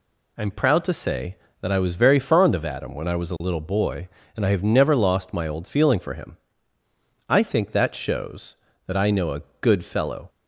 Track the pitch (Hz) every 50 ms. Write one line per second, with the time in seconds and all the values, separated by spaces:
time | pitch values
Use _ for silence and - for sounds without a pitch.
0 | _ _ _ _ _ _ _ - 107 101 - - - 131 147 175 170 - 170 -
1 | - 101 73 64 64 90 98 _ _ _ _ _ - 95 98 95 92 90 87 87
2 | 117 131 143 139 - - 165 175 190 156 98 82 78 78 65 67 69 64 65 73
3 | 80 87 87 87 87 85 90 80 85 92 87 80 78 82 98 107 98 73 65 73
4 | 90 - _ _ _ _ _ - 104 95 101 90 95 107 110 127 139 147 151 127
5 | 104 92 92 95 - - - 90 82 78 76 82 87 - - 143 156 151 117 90
6 | - 71 65 76 - - - _ _ _ _ _ _ _ _ _ _ _ _ _
7 | _ _ _ _ _ - 123 190 226 - - 117 101 - - 104 113 135 - -
8 | - - 82 62 50 50 - - - - - _ _ _ _ _ _ - 90 98
9 | 101 104 104 98 87 80 71 76 - _ _ _ - 123 104 92 82 - - 101
10 | 80 73 58 - 87 - _ _ _